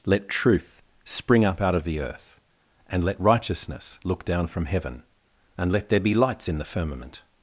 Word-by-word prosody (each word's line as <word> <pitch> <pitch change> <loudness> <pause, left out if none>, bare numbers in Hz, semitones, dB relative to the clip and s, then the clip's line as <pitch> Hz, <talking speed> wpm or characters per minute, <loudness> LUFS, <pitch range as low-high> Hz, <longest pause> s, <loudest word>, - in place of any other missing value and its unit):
Let 100 +1 +1
truth - - +2 0.2
spring 115 -3 +4
up 95 -2 -1
out 90 -2 +2
of 85 - 0
the 80 -1 -4
earth, - - -10 0.5
and 90 -1 -1
let 95 +1 -2
righteousness 110 -3 +1
look 90 0 -4
down 85 -1 -1
from 85 0 -5
heaven, - - -5 0.5
and 90 +1 -1
let 105 0 -1
there 105 -2 +5
be 105 +2 +2
lights 125 -1 +2
in 80 -4 -2
the 75 - -6
firmament. 70 -8 -7
90 Hz, 185 wpm, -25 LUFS, 85-105 Hz, 0.5 s, there